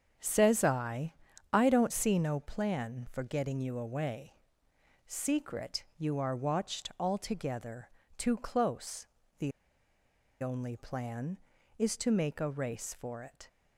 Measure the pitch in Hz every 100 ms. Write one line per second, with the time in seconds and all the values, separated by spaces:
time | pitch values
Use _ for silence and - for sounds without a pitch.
0 | _ _ - - 214 226 160 127 120 117
1 | 160 _ - - _ 202 262 254 226 -
2 | 226 185 156 147 - - 208 165 113 127
3 | 120 - 123 147 139 135 131 120 117 131
4 | 151 117 139 _ _ _ _ _ _ _
5 | _ - - 294 - - - - - -
6 | 156 143 135 127 143 160 - - - -
7 | 180 196 - 202 143 120 117 117 - -
8 | _ - 247 240 - 247 220 117 - -
9 | - _ _ _ 143 - _ _ _ _
10 | _ _ _ _ 127 127 123 117 - 127
11 | 120 117 143 196 - _ _ - 214 -
12 | 247 214 151 - 151 139 127 117 - -
13 | 123 120 131 _ - _ _